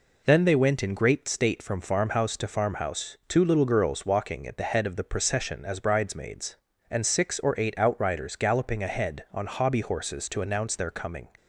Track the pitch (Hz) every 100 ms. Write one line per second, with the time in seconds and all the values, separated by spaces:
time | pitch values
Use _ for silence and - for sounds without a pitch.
0 | _ _ - 156 180 143 135 139 98 98
1 | 113 147 - - 117 - - 95 - 95
2 | 110 117 113 - 104 - 104 92 76 -
3 | - - _ 160 175 156 131 113 85 69
4 | 98 98 - 76 65 - - 113 104 92
5 | - 101 - 135 - - 95 92 107 107
6 | 104 78 - - - - _ _ _ 117
7 | 110 - 180 - 139 - 110 95 113 -
8 | 98 87 - - 107 120 - 110 95 -
9 | 92 73 - 101 101 - 131 127 - 90
10 | - 71 - 107 95 101 110 - 85 -
11 | - 80 58 _